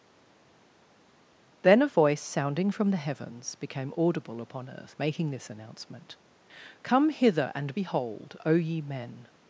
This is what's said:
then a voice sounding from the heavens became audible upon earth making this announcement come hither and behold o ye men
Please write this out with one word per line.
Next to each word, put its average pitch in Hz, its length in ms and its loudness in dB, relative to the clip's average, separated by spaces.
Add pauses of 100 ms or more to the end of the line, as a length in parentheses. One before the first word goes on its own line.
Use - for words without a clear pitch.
(1600)
then 202 200 8
a 294 60 4
voice 147 340 4
sounding 156 480 -2
from 202 220 0
the 190 60 0
heavens 123 580 -8
became 139 420 -8
audible 160 420 0
upon 127 300 -12
earth - 260 -16
making 151 360 -2
this - 180 -12
announcement - 680 -18 (680)
come 285 260 4
hither 180 460 2
and 139 180 -4
behold 135 720 -4
o 160 120 4
ye 165 260 -2
men 123 460 -10 (220)